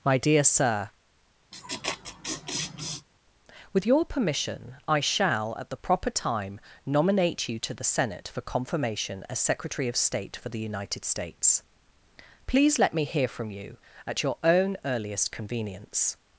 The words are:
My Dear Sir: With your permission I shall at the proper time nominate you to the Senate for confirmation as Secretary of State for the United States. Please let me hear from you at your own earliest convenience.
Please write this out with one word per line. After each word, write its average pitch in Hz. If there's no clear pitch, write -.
My 135
Dear 151
Sir: 113
With 190
your 277
permission 127
I 151
shall 113
at -
the -
proper -
time 101
nominate 175
you 113
to -
the -
Senate 107
for 123
confirmation 120
as 110
Secretary -
of 120
State -
for -
the 113
United 104
States. -
Please 285
let 202
me 147
hear 135
from 110
you 98
at -
your 139
own 185
earliest 107
convenience. 107